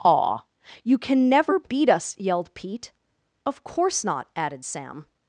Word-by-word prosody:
"Aw, - - +4 0.4
you 260 +3 +4
can 260 +1 +3
never 305 +7 +5
beat 285 0 -1
us!" 165 - +3
yelled 180 -3 -2
Pete. 205 +6 -11 0.5
"Of - - -5
course 360 -4 0
not!" 185 -4 -3
added 145 -5 -5
Sam. 145 +3 -10
225 Hz, 150 wpm, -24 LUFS, 170-270 Hz, 0.5 s, never